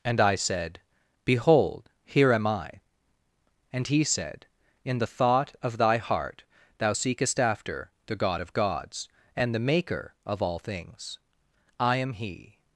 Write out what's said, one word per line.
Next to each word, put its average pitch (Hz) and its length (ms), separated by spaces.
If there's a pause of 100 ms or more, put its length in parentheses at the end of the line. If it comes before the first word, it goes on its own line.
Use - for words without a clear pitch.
And 117 160
I 101 160
said, 87 440 (460)
"Behold, 123 640 (140)
here 135 300
am 107 140
I!" 101 340 (880)
And 127 160
He 147 160
said, - 440 (360)
"In 127 140
the 117 100
thought 127 540
of 113 160
thy 113 200
heart 82 460 (360)
thou 107 140
seekest 127 480
after 104 520 (160)
the 113 80
God 92 260
of 87 140
Gods 95 560 (260)
and 123 200
the 110 40
Maker 131 540 (120)
of 101 160
all 87 180
things: 82 600 (640)
I 123 160
am 131 160
He. 101 460 (160)